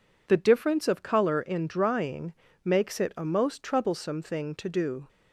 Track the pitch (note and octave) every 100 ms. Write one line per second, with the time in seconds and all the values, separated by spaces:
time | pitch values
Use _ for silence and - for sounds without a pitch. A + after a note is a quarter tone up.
0 | _ _ - F3+ G#3 A#3+ D4+ D#4 B3+ F#3
1 | - A3 F#3+ D3+ - F3 D#3+ F3+ G3+ B3
2 | D3 D3 D#3+ - _ _ F3+ F#3 G#3 -
3 | F#3+ - D#3 F#3 C4+ - - C4 A#3+ E3+
4 | - D3+ - D#3+ D3 D3+ F#3 F3 D#3+ B2+
5 | C#3 _ _